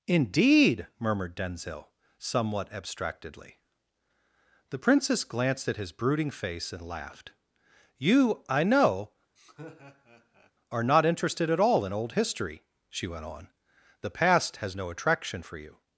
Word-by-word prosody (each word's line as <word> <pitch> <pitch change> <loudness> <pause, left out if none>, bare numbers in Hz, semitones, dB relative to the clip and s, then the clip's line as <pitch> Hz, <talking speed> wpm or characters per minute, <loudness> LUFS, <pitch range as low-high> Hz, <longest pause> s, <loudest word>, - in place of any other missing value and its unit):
"Indeed!" 190 - +5
murmured 100 -6 -3
Denzil, 90 -3 -9 0.3
somewhat 105 -6 -3
abstractedly. - - -10 1.1
The - - -7
Princess 270 -2 +3
glanced 130 +3 -3
at 120 - -2
his 100 -4 -8
brooding 140 - -1
face 85 -7 -7
and 85 -2 -13
laughed. 85 -1 -12 0.6
"You, 230 - +3
I 135 +3 +2
know, 165 - +3 1.6
are 115 -1 -3
not 155 +6 +5
interested 170 0 0
at 165 +1 +1
all 215 +1 +4
in 95 - -6
old 110 +3 -5
history," 215 - -3 0.3
she - - -6
went - - -11
on. - - -14 0.5
"The - - -7
past - - +3
has 95 -2 -8
no 95 -2 -7
attraction 85 - -2
for 85 - -14
you." 75 0 -18
125 Hz, 130 wpm, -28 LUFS, -, 1.6 s, Indeed